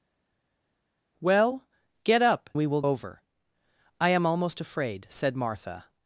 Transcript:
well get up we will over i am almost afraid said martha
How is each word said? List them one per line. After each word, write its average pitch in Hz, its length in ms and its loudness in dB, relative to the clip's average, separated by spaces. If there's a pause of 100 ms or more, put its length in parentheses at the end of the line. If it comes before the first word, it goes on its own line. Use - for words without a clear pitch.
(1200)
well 208 420 2 (400)
get 233 180 4
up 233 340 2
we 151 100 0
will 143 180 0
over 131 380 -4 (760)
i 175 120 2
am 180 160 2
almost 170 340 -2
afraid 120 480 -6
said 135 260 -4
martha 107 520 -8 (180)